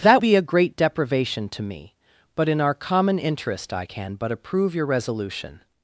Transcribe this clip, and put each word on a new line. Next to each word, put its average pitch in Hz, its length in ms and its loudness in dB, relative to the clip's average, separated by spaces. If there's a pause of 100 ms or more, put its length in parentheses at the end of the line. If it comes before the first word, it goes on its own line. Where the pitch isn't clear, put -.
"That 226 200 8
be 226 200 4
a 190 60 4
great 175 340 2
deprivation 131 720 0
to - 140 -10
me, 92 340 -10 (400)
but 156 120 0
in 151 120 0
our 143 120 2
common 190 460 0
interest 143 560 -4
I 92 100 -4
can 98 340 -10
but 113 140 -6
approve 185 440 -2
your 160 120 -2
resolution." 110 800 -6 (200)